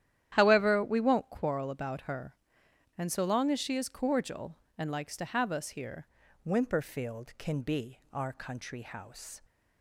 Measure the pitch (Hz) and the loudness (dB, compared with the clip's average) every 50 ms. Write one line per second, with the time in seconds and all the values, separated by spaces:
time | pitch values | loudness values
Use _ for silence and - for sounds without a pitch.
0 | _ _ _ _ _ _ - 220 202 208 220 208 196 208 208 208 202 - 220 226 | _ _ _ _ _ _ 6 8 10 10 10 8 8 6 4 4 2 2 0 2
1 | 220 254 262 214 - _ - - - 151 139 139 135 135 135 139 143 135 131 135 | 4 4 4 4 2 _ -6 -2 -2 0 0 0 -2 -4 -4 -4 -4 -4 -4 -6
2 | - - 139 127 131 135 _ _ _ _ _ _ _ _ _ _ _ _ _ - | -6 -6 -6 -6 -8 -12 _ _ _ _ _ _ _ _ _ _ _ _ _ -6
3 | 175 175 - - 185 180 208 240 269 285 294 254 - - 262 262 254 - - - | -4 -2 0 0 2 2 2 2 4 2 2 0 0 -2 -2 -2 -2 -6 -6 -2
4 | 262 254 294 262 - - - - - - 165 _ _ _ _ - 160 151 147 147 | 0 2 2 2 0 -2 -8 -8 -8 -12 -12 _ _ _ _ -6 -4 -4 -2 -4
5 | 147 - - - 180 - - 240 247 208 160 147 - - - 147 127 117 - - | -6 -8 -8 -8 -8 -2 0 0 0 0 -2 -4 -4 -6 -8 -8 -8 -8 -10 -12
6 | - _ _ _ _ _ _ _ _ 160 185 233 254 - - 160 143 - - 143 | -14 _ _ _ _ _ _ _ _ 0 2 2 2 2 0 0 0 -2 -6 -4
7 | 123 117 113 113 123 - - - - - 156 143 123 - 151 151 113 123 131 _ | -4 -4 -6 -8 -12 -14 -16 -8 -4 -2 -2 -2 0 0 0 -2 -2 -6 -14 _
8 | _ _ - 135 135 131 127 - - - 127 120 - - - 123 117 - - 110 | _ _ -6 -4 -4 -4 -6 -10 -10 -8 -8 -8 -8 -10 -10 -10 -12 -12 -12 -12
9 | 95 110 120 - - - - - - _ _ _ _ _ _ _ | -14 -14 -16 -16 -14 -14 -16 -16 -18 _ _ _ _ _ _ _